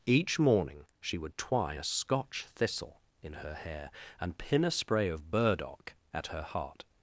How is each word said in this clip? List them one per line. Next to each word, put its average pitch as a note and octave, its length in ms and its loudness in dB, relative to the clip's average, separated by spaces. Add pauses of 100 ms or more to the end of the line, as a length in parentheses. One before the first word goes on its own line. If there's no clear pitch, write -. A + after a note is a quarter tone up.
Each C#3 340 4
morning F2 460 4 (140)
she - 180 -4
would D#2 200 -8
twine D2+ 440 -2
a C#2+ 80 -8
Scotch - 720 -2
thistle - 460 -4 (220)
in D2+ 120 -10
her D2+ 200 -10
hair, D2+ 360 -10 (300)
and F2 180 -4
pin D3 260 2
a F3 60 2
spray G#2+ 380 2
of D#2+ 240 -4
burdock F2 640 0 (180)
at - 160 -6
her D#2+ 140 -6
heart. - 420 -6 (180)